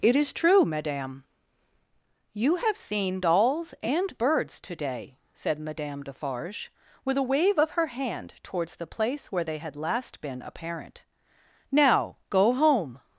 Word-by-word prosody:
"It 235 +4 +6
is 290 0 +3
true, 365 +4 +6
madame." 140 -4 -4 1.1
"You 250 +11 +2
have 435 +3 +1
seen 195 - -2
dolls 235 - +3
and 345 +10 0
birds 285 +7 +1
to 175 - -9
day," 130 -3 -6 0.2
said 150 - -2
Madame 150 -2 -6
Defarge, 140 +6 -6 0.3
with 270 0 -1
a 275 - +3
wave 295 +10 +3
of 305 +1 +5
her 335 -1 +1
hand 260 -3 -5
towards 170 -3 -5
the 170 - -7
place 230 - -3
where 175 -3 0
they 160 -1 -4
had 155 -1 -8
last 165 +12 -3
been 130 -4 -7
apparent; 170 0 -9 0.7
"now, 280 -3 +5
go 200 +4 +5
home!" 250 - +3
200 Hz, 150 wpm, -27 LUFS, -, 1.1 s, It